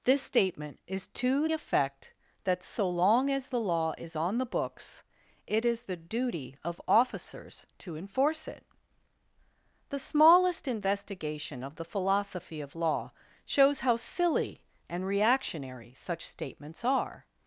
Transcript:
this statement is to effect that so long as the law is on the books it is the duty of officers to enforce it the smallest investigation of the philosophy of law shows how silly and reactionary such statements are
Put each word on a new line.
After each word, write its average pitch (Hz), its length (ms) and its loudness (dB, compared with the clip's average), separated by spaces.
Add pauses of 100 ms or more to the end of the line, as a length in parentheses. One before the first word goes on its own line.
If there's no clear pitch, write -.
this 269 180 4
statement 180 640 -2
is 190 200 -4
to 277 440 0
effect - 640 0 (300)
that 185 180 0
so - 260 -2
long 208 420 4
as 269 180 -2
the 247 120 -2
law 165 380 0
is 165 180 -10
on 180 220 0
the 247 80 0
books - 560 -4 (460)
it 226 180 0
is 233 180 0
the 185 140 -6
duty 170 680 -6
of - 240 -4
officers 190 800 -2 (120)
to 165 180 -8
enforce 262 500 0
it - 180 -10 (1200)
the 285 100 -2
smallest 330 720 4
investigation 190 960 -2
of 139 120 -8
the 165 80 -6
philosophy 190 760 -2
of 143 160 -8
law 151 360 0 (340)
shows 277 340 4
how 247 160 2
silly 233 640 0 (300)
and 180 160 -4
reactionary 156 920 -2
such - 300 -6
statements - 580 -10
are 240 400 -2 (240)